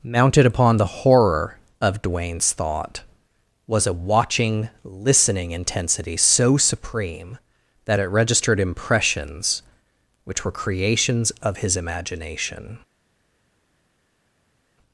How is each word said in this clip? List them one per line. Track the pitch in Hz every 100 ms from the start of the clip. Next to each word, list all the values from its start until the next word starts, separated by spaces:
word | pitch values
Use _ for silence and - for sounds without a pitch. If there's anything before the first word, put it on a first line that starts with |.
Mounted | 120 120 131 151 123
upon | - 120 113
the | 95
horror | - 131 127 104 78 85 - _ _
of | 104 104
Duane's | 95 85 87 82 -
thought | - 80 78 - - - _ _ _ _ _ -
was | 110
a | 101
watching, | 87 90 107 117 - 113 110 110 _
listening | - 95 113 139 - 95 87
intensity | 85 85 - 85 - 85
so | 85 - - 123
supreme | 143 - - - 117 92 80 87 127 _ _ _ _
that | - 104
it | 95
registered | 104 117 - - 104
impressions | 92 87 - 117 - - 73 78 - - _ _ _ _ _ _
which | - -
were | -
creations | - - 92 98 123 - 120 113 -
of | 110 98
his | 101 90
imagination. | 85 85 82 82 80 78 - - 107 117 _ _ _ _ _ _ _ _ _ _ _ _ _ _ _ _ _ _ _ _ _